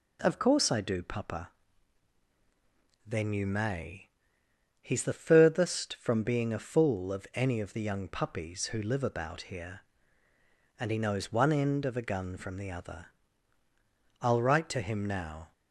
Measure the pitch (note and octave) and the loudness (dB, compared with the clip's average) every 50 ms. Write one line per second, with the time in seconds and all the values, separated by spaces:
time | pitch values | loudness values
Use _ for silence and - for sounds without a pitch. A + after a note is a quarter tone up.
0 | _ _ _ - - F#3 E3+ - - A#3+ C#4+ D4 - - C3+ A2 G2 - F#2+ F2+ | _ _ _ 0 0 0 0 4 4 4 4 4 4 2 0 0 0 -2 -4 -4
1 | E2+ - - G#2 - - - E2 F2 - _ _ _ _ _ _ _ _ _ _ | -4 -6 -8 -8 -8 -6 -8 -8 -8 -10 _ _ _ _ _ _ _ _ _ _
2 | _ _ _ _ _ _ _ _ _ _ _ _ _ _ _ _ _ _ _ _ | _ _ _ _ _ _ _ _ _ _ _ _ _ _ _ _ _ _ _ _
3 | _ G#2+ G#2+ A2 G#2+ G#2+ G#2 G2+ G2+ G2 G2 G#2 A2 A2 F#2+ E2+ E2 E2 F2+ G2 | _ -4 -2 -2 -2 0 0 -2 0 0 0 0 0 -2 -2 -4 -8 -10 -14 -16
4 | - _ _ _ _ _ _ _ _ _ _ _ _ _ _ _ _ - C3 A#2 | -20 _ _ _ _ _ _ _ _ _ _ _ _ _ _ _ _ -4 -4 -2
5 | - - - - - - E3 D#3+ D#3+ D#3+ D3+ - - - - - - - - - | -2 -4 -6 -6 4 8 10 10 10 10 8 4 0 0 -2 -6 -6 -8 -12 -6
6 | - - A#2 A2 G#2 A#2+ A#2+ A#2+ A#2 A2+ A2 G#2 - - - D#3+ D#3+ D3 A#2 F2+ | 0 0 0 2 2 0 0 0 0 0 -2 -4 -6 0 2 4 4 4 2 0
7 | F2+ F#2+ F#2+ G2 - - - A#2 B2+ C3+ B2 A2 G#2 - - A2+ G#2+ G#2+ G2 G2 | -2 -4 -6 -6 -8 -8 -2 0 0 2 2 0 -2 -4 -6 -4 -4 -2 -4 -4
8 | F#2+ F2 - - D#3 - - F#2 D#2+ E2 F2+ F#2+ - - - A2 G2+ G#2 B2+ C#3 | -6 -8 -4 -6 -6 -4 -4 -8 -8 -8 -8 -8 -8 -4 -4 -4 -2 -2 -2 -2
9 | C3+ G#2 - E2 E2 D#2+ E2+ - - - G2 F2 E2+ F2 F#2 G2 _ _ _ _ | -2 -4 -4 -6 -8 -8 -10 -12 -12 -12 -12 -10 -10 -12 -14 -16 _ _ _ _
10 | _ _ _ _ _ _ _ _ _ _ _ _ _ _ _ - B2 G#2 A2 A2 | _ _ _ _ _ _ _ _ _ _ _ _ _ _ _ -6 -2 -2 0 0
11 | A2 G#2 G2+ G2 F#2 - - A2+ C3 D#3 D#3 C#3+ C#3 C#3+ C#3+ C#3+ C#3 C3 A2+ B2 | 0 0 0 -2 -4 -2 2 2 4 4 4 2 2 2 0 0 -2 -2 -4 -4
12 | A2+ - G2+ F#2+ F#2 F#2 F#2 F#2+ - G2 F#2 F#2+ G2+ F#2+ F2 F2 - - E2+ E2+ | -4 -4 -4 -4 -4 -6 -8 -8 -8 -8 -8 -8 -8 -8 -8 -10 -10 -12 -14 -14
13 | F2 - _ _ _ _ _ _ _ _ _ _ _ _ _ _ _ _ _ _ | -16 -20 _ _ _ _ _ _ _ _ _ _ _ _ _ _ _ _ _ _
14 | _ _ _ _ - A#2+ A#2+ A#2+ A#2 B2+ C#3+ D#3+ D#3+ - - C3 G2 F#2 A2+ G#2 | _ _ _ _ 2 2 2 4 4 4 4 2 2 -2 -6 -6 -4 -2 -4 -4
15 | G2+ G2+ G2 F#2+ E2+ D#2 D#2 D#2+ E2 - _ _ _ _ | -2 -2 -4 -4 -6 -6 -10 -12 -14 -16 _ _ _ _